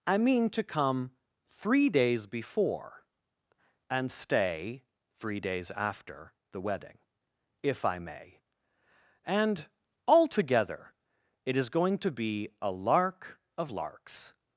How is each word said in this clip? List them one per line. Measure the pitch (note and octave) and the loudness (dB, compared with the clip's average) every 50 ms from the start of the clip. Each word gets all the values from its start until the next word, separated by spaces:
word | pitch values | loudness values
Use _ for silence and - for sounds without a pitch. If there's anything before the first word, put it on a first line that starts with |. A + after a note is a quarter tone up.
| _ | _
I | F3+ F#3 | 0 2
mean | G#3 A3+ C4 C4+ A#3+ A#3 G#3+ | 2 4 4 4 4 2 0
to | - A3+ G#3 | 0 -4 -6
come | - - D#3 C#3+ C3+ C3 C3 B2+ B2+ _ _ _ _ _ _ _ | -2 0 0 2 2 2 0 -4 -6 _ _ _ _ _ _ _
three | _ _ - - G3+ B3+ C#4+ C#4+ C4+ | _ _ -8 -2 2 4 4 4 4
days | E3+ C#3 B2 A#2+ A#2+ A2+ G#2 | 4 4 4 4 2 0 -2
before, | G2+ - A#2 A2 - - A3 G3 C#3+ F#2 D2+ - - - - _ _ _ _ _ _ _ _ _ _ _ _ _ _ _ _ _ _ | -6 -8 -10 -10 -4 0 0 0 0 0 -4 -8 -14 -18 -20 _ _ _ _ _ _ _ _ _ _ _ _ _ _ _ _ _ _
and | C3 C3 C3 B2+ | -2 -2 -2 -2
stay | - - - - D3 A2+ G2 F2+ E2+ D#2 E2+ G#2+ A#2+ C3+ _ _ _ _ _ _ _ | -6 -10 -2 2 2 4 4 2 0 -4 -8 -10 -10 -12 _ _ _ _ _ _ _
three | _ - A2 G2+ G2+ | _ -6 -6 -6 -4
days | F#2 F#2+ F#2 F2+ F2+ - | -4 -4 -4 -4 -6 -8
after | - G2+ G#2 G#2+ G2 - - - C#2+ C#2 D#2 G2 _ _ _ _ | -6 -4 -4 -4 -4 -8 -16 -18 -18 -18 -18 -20 _ _ _ _
the | - G2 | -12 -8
wedding, | F#2 G#2 G2 F2 - - - - _ _ _ _ _ _ _ _ _ _ _ _ | -4 -4 -6 -6 -8 -16 -20 -20 _ _ _ _ _ _ _ _ _ _ _ _
if | - C#3+ B2+ - - | -4 -4 -4 -2 -2
I | G#2 F2+ F2 | -4 -4 -4
may, | F2 E2 D2 - - F#2 - _ _ _ _ _ _ _ _ _ _ _ _ _ _ _ _ _ _ | -8 -12 -12 -14 -16 -20 -20 _ _ _ _ _ _ _ _ _ _ _ _ _ _ _ _ _ _
and | - F#3 G#3 A3 A3 G#3 D#3+ D3 _ _ _ _ _ _ _ _ | -2 0 0 0 0 -2 -4 -8 _ _ _ _ _ _ _ _
altogether | - D4 E4+ E4 C#4+ - A3 F3+ B2+ B2+ A#2 G#2 E2+ D#2 - - - _ _ _ _ _ _ _ _ _ _ _ | 6 8 8 8 6 2 0 2 4 4 2 2 0 -6 -12 -12 -20 _ _ _ _ _ _ _ _ _ _ _
it | B2+ B2+ | -2 0
is | C3+ C3 A2+ | 0 -2 0
going | - E3 F3 F#3+ G3 G3 | 0 2 2 2 0 0
to | - F#3+ | -2 -4
be | C3+ A2+ A2+ A2 G#2+ G#2 G#2 - _ _ | -2 -2 -4 -4 -2 -4 -6 -8 _ _
a | - G2+ | -6 -4
lark | F#2+ F#2 F#2+ A2 C#3 F3 F3+ F#3+ F#3 _ - - - _ _ _ _ | -4 -2 0 2 2 2 2 0 -6 _ -20 -20 -20 _ _ _ _
of | - E3+ C#3+ | -8 -8 -6
larks. | A2 F2 D#2 D2+ - - _ - - - - - _ _ _ _ _ | -6 -6 -6 -8 -10 -16 _ -18 -16 -16 -16 -18 _ _ _ _ _